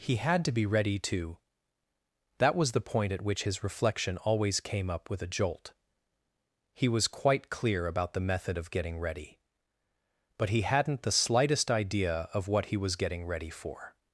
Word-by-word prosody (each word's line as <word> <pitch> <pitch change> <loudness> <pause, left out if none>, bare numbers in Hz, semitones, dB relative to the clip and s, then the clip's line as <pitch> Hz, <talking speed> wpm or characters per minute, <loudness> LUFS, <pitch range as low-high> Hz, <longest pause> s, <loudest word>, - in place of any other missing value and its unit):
He 130 - 0
had 170 +10 +2
to - - +2
be 115 -3 +1
ready 105 -1 +2
to 85 -3 -4 1.0
That - - +6
was 160 -7 +3
the 125 - +1
point 105 -2 -1
at 95 - -5
which 100 -2 -1
his 100 0 -3
reflection 100 -1 -1
always 105 0 +1
came 95 -3 -4
up 85 - -6
with 100 -2 -5
a 85 - -5
jolt. 90 - -3 1.0
He 130 - +1
was 115 -3 +4
quite 135 -1 +1
clear 100 -8 -1
about 90 +1 -2
the 95 - -2
method 95 0 -2
of 85 +1 -7
getting 85 -3 -4
ready, 80 -3 -7 1.0
but 110 - 0
he 115 +2 +2
hadn't 140 - +1
the 110 - -2
slightest 125 +8 +5
idea 95 -7 0
of 100 -1 -3
what 105 0 +2
he 105 - +1
was 95 -2 -1
getting 85 -2 -4
ready 80 -2 -5
for. 80 - -11
100 Hz, 185 wpm, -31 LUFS, 90-115 Hz, 1.0 s, That